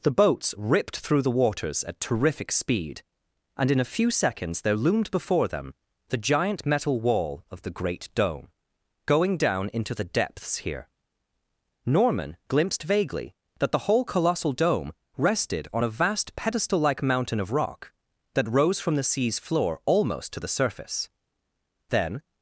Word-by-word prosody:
The 150 - +4
boats 200 +7 +4
ripped 105 +8 +1
through 150 -2 +2
the 130 -2 0
waters 110 -7 +1
at - - -10
terrific 140 +6 0
speed 90 - -1 0.5
and 135 -1 +2
in 140 -2 +4
a 125 - -1
few 230 +1 +2
seconds 90 - 0
there 105 -1 +2
loomed 195 - +2
before 185 -4 +1
them 70 -1 -9 0.3
the 130 - 0
giant 150 - +1
metal 145 -3 +1
wall 110 -11 0
of - - -13
the - - -7
great 90 -1 -5
dome, - - 0 0.6
going 175 +6 +3
down 95 - +1
into 115 -3 -3
the 105 - -5
depths 90 - -2
here. - - -7 1.0
Norman 75 +5 +2
glimpsed 155 +7 +1
vaguely 200 +5 -1 0.2
that - - +1
the - - 0
whole 230 +5 +3
colossal 170 -5 +1
dome 165 +5 +1 0.3
rested 75 - +1
on 115 +1 +1
a 120 - +1
vast 175 - 0
pedestal 225 -4 0
like 150 -3 +2
mountain 125 -4 +1
of 95 - -5
rock - - -2 0.4
that - - +1
rose 150 +11 +3
from 170 - 0
the 140 -2 0
sea's 120 -4 +1
floor 155 - -1
almost - - +1
to - - -7
the - - -3
surface. - - -2 0.8
Then - - 0
140 Hz, 160 wpm, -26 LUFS, 110-170 Hz, 1.0 s, The